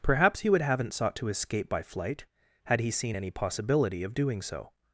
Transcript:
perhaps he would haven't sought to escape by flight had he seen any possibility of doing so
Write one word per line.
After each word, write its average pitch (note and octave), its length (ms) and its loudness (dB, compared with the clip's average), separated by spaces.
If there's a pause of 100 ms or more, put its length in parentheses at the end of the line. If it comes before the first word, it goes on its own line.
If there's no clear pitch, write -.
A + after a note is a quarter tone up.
perhaps D#3+ 400 4
he G#3+ 80 2
would F#3+ 120 6
haven't B2+ 320 0
sought A2 240 -2
to A#2 100 -4
escape G#2 420 -4
by E2 120 0
flight F#2 440 -6 (400)
had A#2+ 140 2
he A#2 120 0
seen A2 260 -2
any G2 140 -4
possibility G#2 760 0
of G2+ 100 -6
doing C3 280 0
so C#2+ 300 -10 (220)